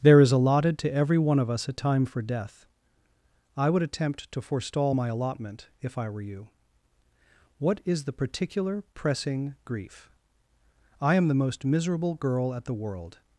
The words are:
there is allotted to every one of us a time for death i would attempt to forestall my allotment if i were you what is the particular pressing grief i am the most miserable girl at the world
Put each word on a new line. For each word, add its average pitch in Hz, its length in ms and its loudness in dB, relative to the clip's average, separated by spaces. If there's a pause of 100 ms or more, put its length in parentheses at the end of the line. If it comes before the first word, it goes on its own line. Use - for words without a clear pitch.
there 147 160 10
is 135 120 8
allotted 139 480 2
to 139 140 -4
every 147 240 2
one 151 220 2
of 117 100 0
us 117 200 -4
a 131 40 -8
time 135 320 0
for 123 160 -6
death 113 440 -8 (880)
i 139 140 2
would 175 140 2
attempt - 480 -6
to 131 100 -6
forestall 139 540 -2
my 123 140 0
allotment 117 600 -8 (140)
if 131 160 -8
i 113 100 -6
were 104 140 -10
you 101 260 -12 (1080)
what 180 260 -2
is 170 200 -2
the 135 80 -6
particular 190 720 -6 (100)
pressing 139 600 -4 (100)
grief - 460 -10 (880)
i 147 160 2
am 180 120 4
the 143 60 4
most 135 300 0
miserable 165 500 0
girl 127 400 -2
at 123 100 -10
the 127 100 -6
world 98 460 -10 (180)